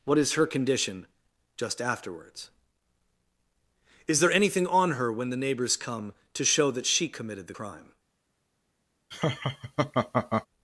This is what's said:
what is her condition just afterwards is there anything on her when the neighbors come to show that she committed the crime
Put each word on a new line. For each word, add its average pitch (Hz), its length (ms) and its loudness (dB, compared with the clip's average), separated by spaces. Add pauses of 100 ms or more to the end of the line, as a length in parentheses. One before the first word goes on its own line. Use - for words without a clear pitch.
what 143 140 4
is 143 160 2
her 156 140 2
condition 123 600 -2 (520)
just 120 240 -6
afterwards 107 680 -6 (1600)
is 151 120 2
there 165 120 6
anything 185 340 4
on 180 260 4
her 123 200 0
when 123 180 -4
the 123 60 -4
neighbors 127 400 0
come 110 380 -10 (200)
to 143 100 -4
show 143 280 4
that 120 140 -6
she - 220 0
committed 104 400 -10
the 95 60 -14
crime 95 460 -14 (2750)